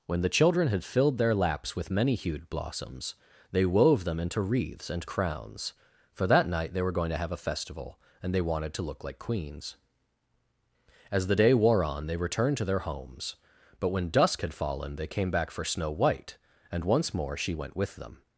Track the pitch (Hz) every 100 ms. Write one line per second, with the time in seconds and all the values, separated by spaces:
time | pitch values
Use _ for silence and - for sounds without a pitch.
0 | - 87 90 - 160 175 156 98 - 123
1 | 143 123 117 104 87 73 - - - 95
2 | 127 120 87 78 82 78 78 - - 64
3 | - - _ _ _ 92 92 95 147 127
4 | 87 82 85 110 98 123 80 - - 87
5 | - - 92 76 53 98 - _ _ _
6 | _ - 95 147 160 85 82 92 92 87
7 | 82 78 82 85 - 73 - 76 65 -
8 | _ _ 92 92 82 80 78 - 80 67
9 | 71 69 - 113 76 73 - - _ _
10 | _ _ _ _ _ _ _ _ _ _
11 | _ 98 92 101 113 127 110 107 78 73
12 | 76 85 85 - 127 139 95 95 87 69
13 | 64 64 - - _ _ _ _ 92 95
14 | 87 135 143 - 85 - 76 69 71 71
15 | 80 - 92 85 80 - 82 - 78 78
16 | 143 - - - _ _ _ 87 85 131
17 | - 90 71 73 - 80 69 85 98 -
18 | 60 - _